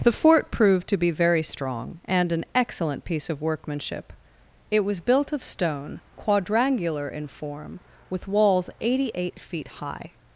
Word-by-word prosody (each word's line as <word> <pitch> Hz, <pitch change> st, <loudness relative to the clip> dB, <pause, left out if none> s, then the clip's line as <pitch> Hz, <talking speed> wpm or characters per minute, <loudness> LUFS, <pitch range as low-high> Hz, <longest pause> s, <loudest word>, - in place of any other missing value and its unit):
The 240 Hz, -, +7 dB
fort 320 Hz, +7 st, +6 dB
proved 195 Hz, -5 st, +4 dB
to 200 Hz, -, +2 dB
be 175 Hz, -1 st, +2 dB
very 170 Hz, 0 st, +3 dB
strong, 130 Hz, +1 st, -4 dB
and 180 Hz, -2 st, +2 dB
an 165 Hz, 0 st, 0 dB
excellent 170 Hz, -, 0 dB
piece 160 Hz, -3 st, -3 dB
of 155 Hz, -4 st, -3 dB
workmanship. 150 Hz, -2 st, -4 dB, 0.6 s
It 215 Hz, -, +5 dB
was 200 Hz, -2 st, 0 dB
built 260 Hz, -, +2 dB
of 295 Hz, -4 st, -3 dB
stone, 150 Hz, -6 st, -3 dB
quadrangular 205 Hz, -, +1 dB
in 150 Hz, +1 st, -7 dB
form, 145 Hz, +3 st, -10 dB, 0.3 s
with 185 Hz, +1 st, -6 dB
walls 195 Hz, -3 st, +3 dB
eighty 255 Hz, +2 st, +1 dB
eight 180 Hz, 0 st, -5 dB
feet 165 Hz, -4 st, -8 dB
high. -, -, -9 dB
180 Hz, 155 wpm, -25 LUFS, 155-210 Hz, 0.6 s, The